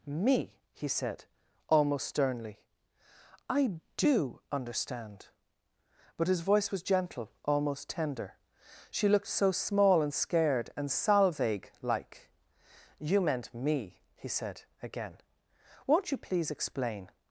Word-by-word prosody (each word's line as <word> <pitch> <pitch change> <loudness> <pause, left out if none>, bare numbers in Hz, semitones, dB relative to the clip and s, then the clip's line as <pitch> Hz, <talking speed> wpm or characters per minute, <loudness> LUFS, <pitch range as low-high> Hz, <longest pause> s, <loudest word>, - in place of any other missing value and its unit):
"Me!" 180 - +1
he - - -5
said, - - -2 0.4
almost 145 -3 +4
sternly. 120 -6 -2 0.8
"I 250 - +1 0.2
do 215 - +2
understand!" 120 -5 -4 0.9
but 165 - +1
his 185 -2 +2
voice 205 +3 +3
was 195 -3 -2
gentle, 180 - -1 0.2
almost 145 -1 0
tender. 150 -7 -4 0.5
She 205 - +1
looked 205 0 +4
so 195 -1 +3
small 195 -2 +4
and 150 -1 -1
scared 150 -7 +1
and 145 -1 -4
"Solveig" 185 - +3
like. - - -4 0.7
"You 180 +7 +2
meant 130 -9 -1
me!" 125 -5 -3
he - - -10
said, - - -4 0.2
again. - - -8 0.7
"Won't 335 +7 +3
you 275 - 0
please 175 -8 -2
explain?" 120 -9 -4
155 Hz, 120 wpm, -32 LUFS, 130-195 Hz, 0.9 s, almost